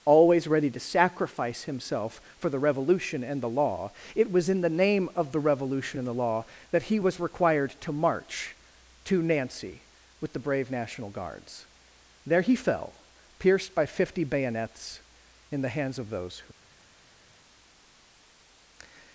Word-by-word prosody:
Always 165 +2 +8
ready 155 -2 +3
to 125 - -10
sacrifice 175 -7 +1
himself 115 -5 -5 0.2
for 170 - -1
the 140 - -2
Revolution 145 +1 +1
and 140 +2 -5
the 120 - -2
law, 145 +5 -1 0.2
it 220 -2 +3
was 180 0 +3
in 190 -1 +2
the 170 - +3
name 190 +2 +3
of 170 -6 -1
the 155 - 0
Revolution 135 -2 0
and 125 -1 -4
the 120 - -4
law 115 -2 -1 0.3
that 170 -1 +3
he 220 0 +1
was 185 -3 +1
required 160 -5 +2
to 160 - -6
march 160 +3 -2 0.5
to 190 -3 +2
Nancy 150 -6 -2 0.3
with - - -8
the - - -5
brave 135 -2 -1
National 115 -5 -6
Guards. - - -11 0.6
There 170 +5 +5
he 255 +5 +4
fell, - - -2 0.4
pierced 190 0 +3
by - - +3
fifty 180 +1 -1
bayonets 115 -7 -4 0.5
in 145 -2 -3
the 130 - -1
hands 135 -3 -4
of 120 -5 -8
those 90 -4 -7
who... - - -21
150 Hz, 150 wpm, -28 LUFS, 130-175 Hz, 0.6 s, Always